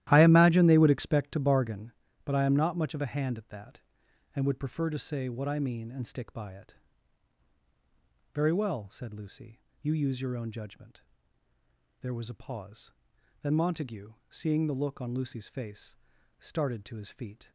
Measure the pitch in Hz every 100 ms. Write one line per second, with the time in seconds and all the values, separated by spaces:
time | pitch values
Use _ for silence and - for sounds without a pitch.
0 | - 147 165 165 170 170 175 160 156 139
1 | - 147 - 156 139 135 113 98 113 _
2 | _ _ - 139 139 139 165 180 156 147
3 | 139 147 135 113 - 104 110 - _ _
4 | _ _ _ 139 135 131 135 - 165 151
5 | - 143 127 120 139 147 135 117 113 131
6 | 120 - 113 117 101 95 - _ _ _
7 | _ _ _ _ _ _ _ _ _ _
8 | _ _ _ 147 151 175 208 131 101 -
9 | 117 104 101 - 107 113 _ _ 143 156
10 | 139 127 131 123 117 110 107 - 104 -
11 | _ _ _ _ _ _ _ _ _ _
12 | 127 120 113 - - 117 95 107 - _
13 | _ _ _ _ 143 156 175 165 131 107
14 | 104 - _ - 156 156 156 131 143 -
15 | 123 127 127 117 - - 110 104 - -
16 | _ _ _ _ - - 143 113 - 110
17 | 101 - 110 107 -